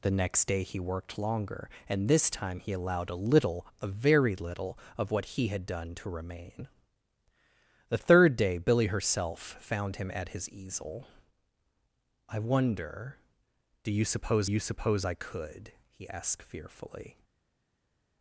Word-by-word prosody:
The 100 - 0
next 95 -2 +3
day 95 -1 0
he 100 +1 -7
worked 95 +2 -6
longer, 105 -1 -4 0.2
and 100 +1 -1
this 155 +1 +6
time 90 -2 -5
he 90 +4 -8
allowed 90 -2 -4
a 90 - -5
little, 100 - +3
a - - -4
very 120 +3 +4
little, 90 +2 -8 0.2
of - - -3
what - - 0
he 125 - -2
had 100 -3 -5
done 85 -2 -7
to 100 - -9
remain. 85 0 -11 1.2
The - - 0
third 175 -4 +9
day 90 -5 +1
Billy 115 +6 +3
herself - - -1
found 100 -1 -4
him 95 -2 -6
at 90 0 -6
his 85 - -7
easel. 95 -2 -9 1.2
"I 110 - -6
wonder 120 0 -1 0.7
do - - -3
you 105 +2 +1
suppose 105 -2 0
you 105 +2 +1
suppose 105 -2 -1
I 90 - -1
could?" 85 - -11 0.2
he - - -17
asked - - -3
fearfully. - - -15
100 Hz, 150 wpm, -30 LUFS, 90-110 Hz, 1.2 s, third